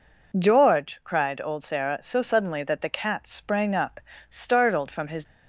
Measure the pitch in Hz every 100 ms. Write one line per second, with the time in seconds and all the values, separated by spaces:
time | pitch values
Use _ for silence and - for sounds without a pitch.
0 | _ _ _ 190 185 240 277 156 143 -
1 | - 165 139 139 151 151 - 147 135 143
2 | - 247 247 226 190 151 143 151 170 -
3 | 214 190 - - - 208 208 190 139 -
4 | _ - - - - 247 240 170 139 -
5 | 151 160 151 _